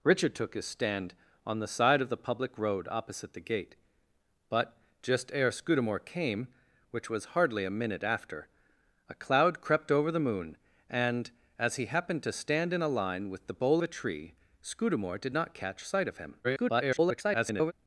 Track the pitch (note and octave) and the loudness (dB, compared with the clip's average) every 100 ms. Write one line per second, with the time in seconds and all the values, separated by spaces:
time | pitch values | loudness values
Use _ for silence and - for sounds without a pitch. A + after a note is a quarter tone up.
0 | C#3 F3+ D#3 - A2 G#2+ - - A2+ G2+ | 4 4 2 -2 -6 -4 -8 -2 -2 0
1 | - - _ _ - A2 G#2 - B2 C#3+ | -4 -10 _ _ -6 -4 -4 2 4 4
2 | B2 A#2 - A2+ B2+ - G#2+ G2 E2 A2+ | 2 -4 -4 -4 -4 -2 0 0 -2 -6
3 | - G2 F#2+ - E2+ A2 - - _ _ | -6 -12 -12 -12 -4 -4 -4 -18 _ _
4 | _ _ _ _ _ A2+ A#2+ _ _ _ | _ _ _ _ _ -2 -2 _ _ _
5 | - B2+ - C#3+ B2+ - - D#3 A2+ G2 | 0 0 0 0 0 0 0 2 2 -2
6 | - F3 D3+ G#2 B2+ _ _ _ _ A#2 | -6 -4 -2 -2 -6 _ _ _ _ -8
7 | - A2 - F3 E3+ G#2+ F#2+ G#2 A#2 F#2 | -4 -6 -2 2 2 2 0 0 -2 -2
8 | G#2 A2+ - D2+ - _ _ _ _ _ | 0 -2 -4 -12 -12 _ _ _ _ _
9 | _ - - C3+ E3+ D#3 - D#3 - C#3+ | _ -14 2 4 4 2 0 0 4 2
10 | D3+ E3 C#3 G2+ E2 - _ _ _ B2 | 4 2 2 0 -4 -12 _ _ _ 0
11 | B2 A#2+ A2+ _ _ - A#2 - A2+ D#3+ | 2 0 -4 _ _ -2 -2 -2 -2 -2
12 | F3 E3 A#2 - - D3+ E3+ F3 D#3 B2 | 0 -4 -2 -4 0 0 2 0 0 0
13 | F#2+ F#2 G2+ F#2 - F#2+ C3 D#3+ E3+ - | 0 -2 -6 -8 -10 0 4 4 2 -4
14 | A#2 D2+ E2 _ _ _ - - A3+ C#3+ | -6 -6 -10 _ _ _ -14 -2 0 2
15 | F#2 F2 C3 C#3+ E3 - F#2+ F#2+ - F#3+ | 0 -4 -4 -4 -4 -6 -8 -8 -4 -2
16 | D#3+ - D#2+ - - C3+ A#3+ B2 C3+ C3 | -2 -6 -14 -6 -4 -2 0 2 2 2
17 | F3 - G#3 A#2 A2+ G2+ D#3+ - | 2 2 0 0 0 0 -2 -2